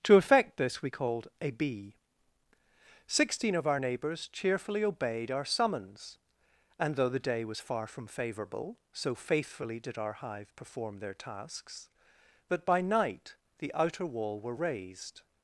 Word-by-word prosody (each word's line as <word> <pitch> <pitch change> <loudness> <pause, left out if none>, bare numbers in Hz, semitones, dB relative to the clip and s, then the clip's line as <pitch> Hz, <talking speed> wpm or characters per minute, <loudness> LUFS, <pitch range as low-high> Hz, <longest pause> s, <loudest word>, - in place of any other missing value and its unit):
To 210 - +12
effect 255 +6 +8
this 130 -4 0
we 140 - -2
called 120 -4 -2
"a 150 -3 -1
bee." 110 -7 -4 1.1
Sixteen 240 -9 +3
of 160 -2 +1
our 145 -1 +4
neighbours 140 +5 -2
cheerfully 205 +2 0
obeyed 120 - -1
our 135 +2 -1
summons; 135 - 0 0.6
and 155 -2 0
though 130 -2 +4
the 135 +2 -1
day 120 -4 -1
was 110 0 -6
far 110 -1 -4
from 125 +1 -12
favourable, 115 - -6 0.2
so - - -2
faithfully 115 -4 -2
did 125 0 -8
our 105 -1 -3
hive 105 +1 -10
perform 110 -5 -9
their 100 -1 -7
tasks, - - -10 0.6
that 180 -1 -1
by 180 -1 +6
night 210 +3 +1 0.2
the 145 - -5
outer 165 +3 +1
wall 110 -9 -4
were 120 +2 -6
raised. 95 - -5
130 Hz, 150 wpm, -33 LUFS, 110-170 Hz, 1.1 s, To